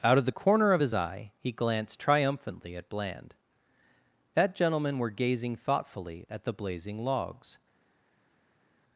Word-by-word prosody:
Out 125 +3 +8
of 140 - +4
the 130 - +2
corner 200 - +5
of 175 - +5
his 135 -6 +2
eye 100 +1 -3
he 125 - -4
glanced 110 -2 -2
triumphantly 140 -11 +1
at 85 - -12
Bland. 100 -3 -7 1.0
That 195 -1 +4
gentleman 155 -6 +1
were 120 -3 -1
gazing 120 +1 -1
thoughtfully 95 -12 -3
at 110 -1 -10
the 120 - -4
blazing 100 +2 -7
logs. 135 0 -4
120 Hz, 140 wpm, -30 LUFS, 105-140 Hz, 1.0 s, Out